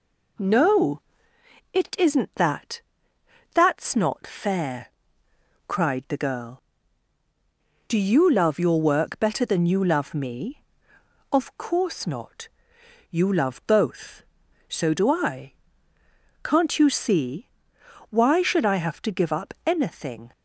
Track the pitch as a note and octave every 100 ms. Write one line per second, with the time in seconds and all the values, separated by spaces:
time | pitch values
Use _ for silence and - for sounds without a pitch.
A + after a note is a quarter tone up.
0 | _ _ _ - F#3+ A3 F4 G#4+ D3 D3
1 | _ _ _ _ _ - _ F#4 - -
2 | E4 C#4 G3 - E3 C#3+ _ - _ _
3 | _ _ _ _ _ - F4 - - A#3
4 | D#3+ - - - G#3 F#3+ C#3+ B2+ G#2+ _
5 | _ _ _ _ _ _ - - D#3+ C3
6 | - C#3+ C#3 B2+ A#2 B2+ _ _ _ _
7 | _ _ _ _ _ _ _ _ _ G#3+
8 | F#3+ A#3+ F4+ G#3+ E3+ D3 F3 E3 D#3 C#3+
9 | - - G#3+ - B3+ F#3 F3 F#3+ F#3 D3+
10 | - D3+ C3 A#2+ G3 - _ _ _ _
11 | _ _ _ C4+ - - - F4 F#4 -
12 | F#3 B2+ - - - _ _ _ - -
13 | _ E3 F#3+ F#3 C3 - - G#3+ C#3 -
14 | - - _ _ _ _ _ - E3 D#3
15 | G#3+ F4 B3+ C3 C3 _ _ _ _ _
16 | _ _ _ _ - D#4 E4 - D4 -
17 | - F3+ B2+ D3+ _ _ _ _ - -
18 | - G#3+ A#3+ E4+ F4 E4+ A3 F#3+ D#3+ -
19 | - F#3 E3 D#3+ G3 - - F4 G#3+ -
20 | D3 A#2 A#2 _